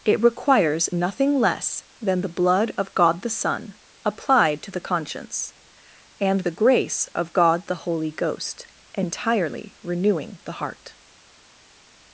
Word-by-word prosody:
It 215 +1 +2
requires 230 - +4
nothing 200 +12 +1
less 245 - +1 0.2
than 190 -4 0
the 180 -2 -6
blood 180 +5 +2
of 195 -1 -4
God 170 -1 +4
the 235 - -4
Son 225 -2 -3 0.3
applied 210 - +3
to 195 - -10
the 185 - -4
conscience, 170 -4 -4 0.7
and 195 -1 +2
the 175 -2 -2
grace 235 +9 +3
of 170 -1 -5
God 170 +1 +4
the 180 -2 -5
Holy 160 -2 -2
Ghost 475 - -4 0.3
entirely 200 +1 -2
renewing 175 -2 -1
the - - -8
heart. - - -9
185 Hz, 135 wpm, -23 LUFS, 170-215 Hz, 0.7 s, requires